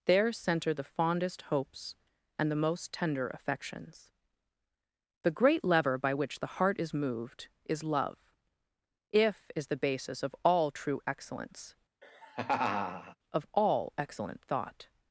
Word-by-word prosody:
There 200 +6 +6
center 165 -7 0
the 140 - -6
fondest 175 +4 0
hopes 140 -3 -3 0.4
and 155 0 +2
the 150 0 0
most 160 +3 0
tender 145 -7 -1
affections. - - -7 1.1
The 175 - +4
great 270 - +5
lever 160 -7 +4
by 135 0 +1
which 145 -3 -3
the - - -7
heart 195 +2 +3
is 165 -1 -3
moved 125 -5 -4 0.2
is 160 0 -3
love; 155 -2 0 0.9
if 215 -1 +3
is 150 -4 -4
the 150 - -1
basis 135 -1 -2
of 135 - -3
all 170 -4 +5
true 140 -1 -3
excellence, - - -7 1.6
of - - -1
all - - +3
excellent - - -6
thought. - - -5
155 Hz, 130 wpm, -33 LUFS, 140-175 Hz, 1.6 s, There